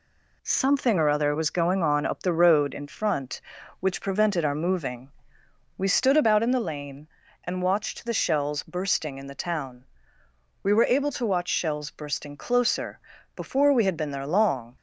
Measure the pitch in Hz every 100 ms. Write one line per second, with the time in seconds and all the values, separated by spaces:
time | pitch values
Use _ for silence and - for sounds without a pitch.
0 | _ _ _ _ - - 262 285 262 185
1 | 151 147 147 147 156 175 170 190 160 147
2 | 147 - 190 165 175 151 143 131 143 -
3 | 214 156 131 - - - - - 185 -
4 | 202 190 214 185 151 147 170 185 139 120
5 | 131 - - - _ _ _ - 190 -
6 | 262 285 226 214 233 254 190 147 143 139
7 | 151 _ _ _ - 180 180 202 - -
8 | 226 220 - 151 143 147 - 180 190 -
9 | 151 135 139 139 175 165 135 123 127 -
10 | _ _ _ _ _ _ 196 208 233 262
11 | 285 - 233 180 175 - 165 151 147 -
12 | 147 - 147 147 - 247 240 - 113 -
13 | - - _ - 170 269 285 262 190 160
14 | 151 139 139 180 208 135 117 127